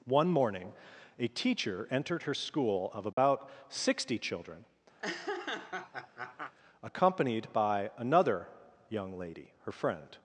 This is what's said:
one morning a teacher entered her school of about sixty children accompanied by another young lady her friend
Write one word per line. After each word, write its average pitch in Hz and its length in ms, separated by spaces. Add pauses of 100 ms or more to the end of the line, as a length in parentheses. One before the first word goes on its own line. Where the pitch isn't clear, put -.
one 143 240
morning 117 440 (460)
a 123 80
teacher 113 640
entered 147 320
her 143 100
school 104 580
of 101 140
about 131 460 (180)
sixty - 480
children 87 480 (2250)
accompanied 135 680
by 104 440
another 123 520 (400)
young 95 280
lady 82 360 (120)
her 110 60
friend 82 540